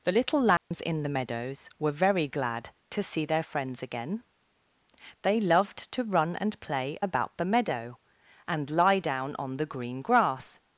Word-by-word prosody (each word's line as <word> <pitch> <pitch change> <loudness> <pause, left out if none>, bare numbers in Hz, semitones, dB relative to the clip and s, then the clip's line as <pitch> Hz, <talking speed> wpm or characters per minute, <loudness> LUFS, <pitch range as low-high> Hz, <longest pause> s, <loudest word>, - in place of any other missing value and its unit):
The 180 - +3
little 255 +8 +3
lambs 175 -6 +3
in 160 -2 -2
the 145 -1 -3
meadows 130 +1 -3
were 150 -1 +1
very 180 +1 +3
glad 120 -4 -4 0.2
to 205 - -2
see 160 -4 -1
their 160 +1 +1
friends 130 -5 -5
again. 130 - -6 1.0
They 200 +4 +3
loved 190 0 +2
to 255 - -1
run 175 -6 +2
and 210 +1 -2
play 140 +1 -3
about 200 -2 -1
the 170 - -1
meadow 125 - 0 0.5
and 150 -4 -2
lie 190 +4 +6
down 140 -4 -2
on 130 -1 -5
the 155 - -2
green 125 -2 -7
grass. 215 - +3
155 Hz, 165 wpm, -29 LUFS, 130-190 Hz, 1.0 s, lie